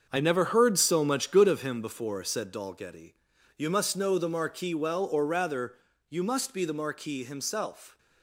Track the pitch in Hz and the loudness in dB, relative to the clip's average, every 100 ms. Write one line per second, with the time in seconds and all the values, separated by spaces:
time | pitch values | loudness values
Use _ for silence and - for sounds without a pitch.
0 | _ 139 156 175 170 220 240 190 - 165 | _ 0 2 2 4 4 4 4 2 2
1 | 147 139 - 190 196 156 135 120 110 - | 2 0 4 6 8 4 -2 -6 -8 -6
2 | 113 98 90 123 98 107 98 90 95 85 | -6 -6 -4 -4 -6 -8 -8 -10 -14 -14
3 | 85 _ _ _ _ - 151 196 - 180 | -20 _ _ _ _ -6 0 0 0 -2
4 | 196 185 170 165 156 - 175 160 156 170 | 0 2 0 -2 -4 -4 -4 -2 -2 -2
5 | 196 151 147 170 175 135 120 - _ _ | 0 0 0 0 -2 -4 -6 -10 _ _
6 | _ 165 190 254 - 185 170 151 151 143 | _ -4 -2 -2 -4 -4 -4 -2 -6 -6
7 | 151 135 120 143 - 214 147 - - _ | -8 -6 -8 -8 -6 -4 -6 -8 -20 _
8 | _ _ | _ _